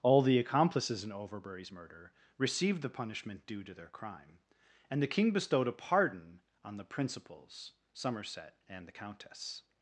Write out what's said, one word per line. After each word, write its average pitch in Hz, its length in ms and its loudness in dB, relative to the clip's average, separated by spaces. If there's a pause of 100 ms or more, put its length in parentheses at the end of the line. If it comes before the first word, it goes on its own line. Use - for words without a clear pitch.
All 135 180 10
the 127 180 6
accomplices 127 640 2
in 107 80 -8
Overbury's 98 600 -10
murder 85 420 -18 (240)
received 170 440 2
the 135 80 -4
punishment 110 560 -8
due 104 180 -10
to 95 100 -16
their 87 140 -16
crime: 80 520 -16 (500)
and 143 140 2
the 139 40 2
king 214 240 2
bestowed 139 360 2
a 117 60 -2
pardon 92 680 0 (240)
on 104 140 -10
the 101 80 -10
principals, - 880 -8 (200)
Somerset 104 640 -8 (140)
and 92 180 -12
the - 60 -20
countess. - 720 -14 (180)